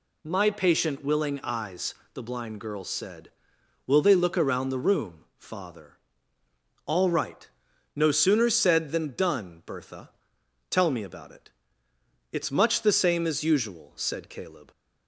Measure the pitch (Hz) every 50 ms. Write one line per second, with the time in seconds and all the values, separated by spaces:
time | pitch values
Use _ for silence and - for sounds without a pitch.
0 | _ _ _ _ _ 151 175 190 208 214 202 - 190 180 160 - - 160 139 -
1 | - 139 151 151 151 147 143 139 - 120 120 117 110 101 92 87 - - - _
2 | _ _ _ 135 117 113 123 123 117 113 110 101 110 110 104 101 92 - - -
3 | 110 95 90 82 82 - _ _ _ _ _ _ _ _ _ _ _ - 139 151
4 | 147 202 196 180 170 175 - 185 156 135 127 127 131 135 131 127 131 185 202 160
5 | 113 87 85 78 _ _ _ _ - - 113 101 92 87 80 82 76 73 _ _
6 | _ _ _ _ _ _ _ _ _ _ _ _ _ _ _ _ _ - 151 180
7 | 190 185 170 156 120 90 - - - _ _ _ _ _ _ _ _ _ _ 147
8 | 151 156 139 - - 180 208 226 233 240 - - - 185 165 165 160 143 147 165
9 | 160 147 113 - 190 180 151 120 98 90 82 82 _ - 101 90 - - 92 85
10 | 117 - _ _ _ _ _ _ _ _ _ _ _ _ - 185 185 165 135 117
11 | 104 90 90 82 76 73 - - _ - _ _ _ _ _ _ _ _ _ _
12 | _ _ _ _ _ _ - 147 - - 135 156 214 233 - - - 214 190 -
13 | - 175 170 170 165 165 147 - - 160 156 139 - 110 90 80 76 69 _ -
14 | - - - 98 87 - - - 92 82 80 76 76 - _ _ _ _ _ _
15 | _